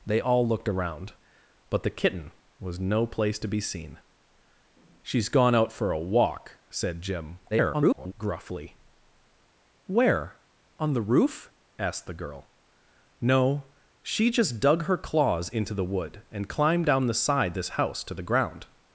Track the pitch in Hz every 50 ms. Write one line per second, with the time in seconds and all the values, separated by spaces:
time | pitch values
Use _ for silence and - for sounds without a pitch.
0 | - - 107 113 - 127 123 123 123 117 113 104 - 107 95 92 90 85 78 76
1 | 78 - - _ _ _ _ _ _ _ _ _ _ _ 107 104 - 104 - -
2 | - 196 - 87 73 73 - _ _ _ _ _ 101 92 87 87 95 95 104 110
3 | 117 113 - - 107 104 104 - - 104 98 107 98 - - 85 78 76 - -
4 | _ _ _ _ _ _ _ _ _ _ _ _ _ _ _ _ _ _ _ _
5 | _ - - 123 101 - - 135 123 123 120 117 113 110 - - 110 95 85 78
6 | 82 90 101 120 113 85 - - - - - _ _ _ - - - 92 85 85
7 | 90 95 92 85 80 76 85 - _ - 107 113 127 80 151 151 156 156 143 -
8 | - 95 - - 107 104 85 82 - - 90 82 76 73 - _ - - _ _
9 | _ _ _ _ _ _ _ _ _ _ _ _ _ _ _ _ _ - 185 226
10 | 254 214 113 80 73 92 - _ _ _ _ _ _ _ _ - 156 151 139 123
11 | 107 101 120 151 240 294 - - - - _ _ _ _ _ - 101 90 - -
12 | - - 87 80 87 73 71 69 - _ _ _ _ _ _ _ _ _ _ _
13 | _ _ _ _ - 123 131 131 127 131 143 147 139 - _ _ _ _ _ _
14 | _ - - - 220 240 233 - 220 139 120 107 117 139 160 170 160 170 185 -
15 | - - - 143 139 117 90 85 87 - - 113 104 - 110 98 92 90 98 92
16 | 85 78 - 104 - _ - 104 101 - - - 147 156 170 175 170 147 135 135
17 | 131 120 107 - - - 143 139 110 90 82 95 87 - - - 135 80 67 -
18 | - - 90 85 87 92 113 131 120 80 - - - - _ _ _ _